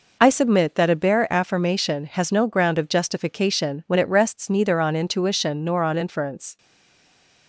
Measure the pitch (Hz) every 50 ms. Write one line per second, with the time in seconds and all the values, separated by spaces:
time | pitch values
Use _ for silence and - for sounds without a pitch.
0 | _ _ _ _ 226 269 262 - 277 233 208 185 165 151 _ - 170 165 170 156
1 | 185 185 208 226 233 - - 180 185 - 196 180 175 175 185 196 - - 151 143
2 | 147 156 - 190 175 - 202 208 233 220 - 190 175 170 160 160 156 - - 175
3 | 175 - - - - 156 - - 196 196 - - 170 147 139 151 - - 180 185
4 | 175 - 190 202 220 220 - - - - 196 196 208 202 175 165 160 156 156 160
5 | 170 175 - 196 180 190 202 - - 160 147 147 156 170 175 175 165 160 156 170
6 | 170 175 - 160 147 139 131 - - - - _ _ _ _ _ _ _ _ _
7 | _ _ _ _ _ _ _ _ _